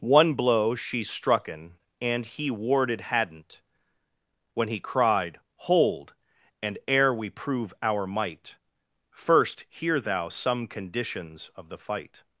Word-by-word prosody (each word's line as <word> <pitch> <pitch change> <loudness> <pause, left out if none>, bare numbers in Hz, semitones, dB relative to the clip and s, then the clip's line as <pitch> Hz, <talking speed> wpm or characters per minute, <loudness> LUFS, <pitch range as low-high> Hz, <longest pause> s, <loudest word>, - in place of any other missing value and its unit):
One 150 +6 +7
blow 115 -4 +3
she 120 -1 -3
strucken, 85 -4 -1 0.3
and 120 -1 0
he 140 +6 -5
warded 120 +1 +1
hadn't, 80 -8 -2 0.9
When 115 - +1
he 110 -1 -4
cried, - - +1 0.2
"Hold, - - +2 0.4
and 105 -1 -4
ere 135 -1 +6
we 110 -3 -5
prove 120 -3 -4
our 105 -3 0
might, 100 -3 -5 0.6
First - - +3
hear 165 -2 0
thou 95 -8 -2
some 125 +3 -1
conditions 95 -6 -7
of - - -17
the - - -11
fight." - - -8
115 Hz, 125 wpm, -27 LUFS, 100-125 Hz, 0.9 s, One